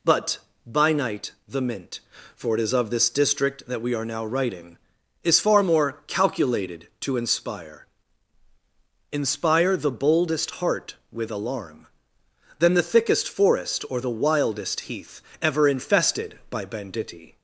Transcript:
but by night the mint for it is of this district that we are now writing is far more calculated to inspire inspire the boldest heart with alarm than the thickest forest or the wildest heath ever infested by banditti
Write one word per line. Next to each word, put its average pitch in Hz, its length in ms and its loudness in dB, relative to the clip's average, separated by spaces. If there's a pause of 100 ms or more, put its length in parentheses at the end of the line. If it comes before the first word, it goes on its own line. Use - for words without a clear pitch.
but - 360 2 (260)
by 151 280 2
night 123 380 -4 (160)
the 127 140 -4
mint 107 380 -6 (360)
for 113 200 0
it 113 60 0
is 110 120 0
of 120 180 0
this 113 200 0
district 139 580 0
that 120 140 -6
we 123 120 -2
are 113 120 -2
now 113 200 -4
writing 104 520 -4 (460)
is 170 180 2
far 208 220 6
more 156 440 2
calculated 120 800 0 (140)
to 131 160 -2
inspire 95 680 -6 (1300)
inspire 160 640 0
the 143 140 -2
boldest 156 600 0
heart 147 420 -4 (180)
with 113 200 -6
alarm 104 560 -8 (720)
than 175 160 6
the 170 80 4
thickest 226 440 2
forest 147 600 2
or 127 100 -2
the 123 100 -2
wildest 120 720 0
heath - 380 -12 (220)
ever 151 260 4
infested 135 680 0 (140)
by 110 120 -4
banditti 95 680 -8 (100)